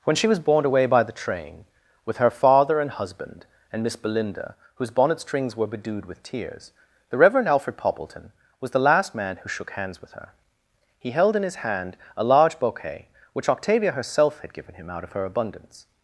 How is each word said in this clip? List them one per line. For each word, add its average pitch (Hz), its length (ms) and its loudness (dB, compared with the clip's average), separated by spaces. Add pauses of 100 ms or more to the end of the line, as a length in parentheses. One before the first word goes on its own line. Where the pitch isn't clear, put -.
When 156 120 2
she 220 120 0
was 220 120 2
borne 151 260 2
away 131 220 4
by 120 160 6
the 104 80 -4
train, 82 540 -10 (420)
with 113 100 -4
her 120 140 4
father 139 480 4
and 147 100 -2
husband, 92 560 -10 (260)
and 110 120 -6
Miss 113 120 -4
Belinda, 107 600 -6 (200)
whose 123 140 -6
bonnet 147 300 2
strings 131 360 -4
were 110 120 -2
bedewed 104 400 -8
with 87 160 -16
tears, - 480 -10 (400)
the 123 60 -4
Reverend 208 300 6
Alfred 143 300 0
Poppleton 85 540 -6 (280)
was 131 120 -8
the 135 80 0
last 156 340 4
man 98 240 -6
who - 120 -14
shook - 220 -10
hands 95 300 -8
with - 120 -20
her. - 200 -20 (640)
He 127 120 -10
held 185 260 2
in 202 60 0
his 180 140 -6
hand 92 420 -6 (180)
a 110 80 -4
large 143 340 6
bouquet, 85 500 -6 (260)
which 139 160 -2
Octavia 202 420 0
herself 143 480 0
had - 140 -16
given - 220 -16
him 85 120 -14
out 87 160 -8
of 85 80 -16
her 98 140 -4
abundance. 98 600 -6 (180)